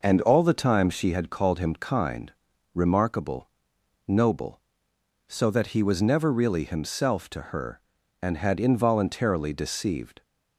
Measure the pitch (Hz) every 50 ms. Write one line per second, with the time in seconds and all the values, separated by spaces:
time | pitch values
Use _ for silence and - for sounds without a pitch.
0 | - 101 95 90 - - 131 160 175 170 160 - - 131 113 101 92 90 - -
1 | - 95 82 90 85 - - - 98 92 87 87 92 82 80 - - - 135 123
2 | 87 69 60 58 57 - _ _ _ _ _ _ _ _ _ 87 87 87 90 101
3 | 110 113 - 107 78 71 67 64 - _ _ _ _ _ _ _ _ _ _ _
4 | _ - 98 107 117 117 95 - 64 55 - _ _ _ _ _ _ _ _ _
5 | _ _ _ _ _ _ - - 123 110 98 117 104 - - 110 104 101 98 85
6 | 104 110 139 160 156 156 127 117 120 117 92 82 73 - 87 80 73 - - -
7 | 143 131 113 87 - - - 80 - - - 78 64 58 - _ _ _ _ _
8 | _ _ _ _ - 90 87 73 92 101 98 85 110 127 127 107 123 117 113 107
9 | 98 92 - - 123 110 92 80 73 76 76 71 76 - - - - 107 82 65
10 | 58 - _ - _ _ _ _ _ _ _